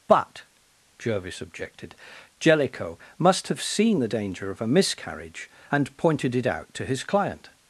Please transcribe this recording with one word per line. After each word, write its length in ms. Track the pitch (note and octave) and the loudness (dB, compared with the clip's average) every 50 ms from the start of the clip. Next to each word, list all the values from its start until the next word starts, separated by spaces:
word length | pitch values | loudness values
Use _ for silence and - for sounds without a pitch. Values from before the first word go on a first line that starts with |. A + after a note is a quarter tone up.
| _ | _
"But," 380 | - G#3 D3+ - - _ - - _ _ _ _ _ _ _ _ _ _ | 6 6 6 6 -2 _ -20 -20 _ _ _ _ _ _ _ _ _ _
Jervis 460 | - - A#2+ G#2+ G2 F2 F2+ - - F#2 | -8 -6 -4 -4 -4 -6 -8 -10 -12 -14
objected, 520 | E2+ - - - - _ - - - - _ - - - - - _ _ _ | -14 -12 -12 -12 -12 _ -18 -20 -20 -20 _ -20 -20 -20 -20 -20 _ _ _
"Jellicoe 580 | - D#3+ D#3 D#3 C#3 A#2+ - - F#2 E2+ E2+ - - - - - | 4 4 6 6 2 -2 -2 -8 -10 -10 -10 -14 -20 -20 -6 2
must 300 | D#3 F3+ F#3 - - - | 4 4 4 2 -4 -6
have 120 | E3 - | -6 -6
seen 400 | - - - - G#3+ A#3 G#3+ D#3+ | -4 -4 0 2 2 4 4 2
the 80 | B2 | 0
danger 460 | G#2 B2 A2 G#2 G2 F2+ - G2 G2 | 0 -2 -2 -4 -4 -8 -8 -8 -10
of 100 | F#2+ - | -8 -6
a 60 | A#2+ | -2
miscarriage 840 | A2 C3+ F#3+ F#3+ - - - - F2 D#2 D2+ E2 E2 - - - - - - - - | 4 4 4 4 4 -2 -6 -10 -12 -12 -12 -14 -14 -14 -16 -18 -18 -20 -20 -6 -2
and 240 | - C#3+ C#3+ - - | 0 0 0 -2 -4
pointed 400 | - - E3 D#3 - - C3+ A#2+ | 0 0 2 2 2 -2 -2 -2
it 100 | B2+ A#2+ | 0 0
out 280 | B2 E2+ D#2+ D2+ _ - | 0 -2 -2 -6 _ -12
to 120 | - G2+ | -10 -6
his 160 | F#2+ C3 C3 | -4 -4 -6
client." 480 | - - - G3+ F#3+ C3+ E2 - - - _ _ _ | -4 0 0 0 0 -2 -6 -10 -16 -20 _ _ _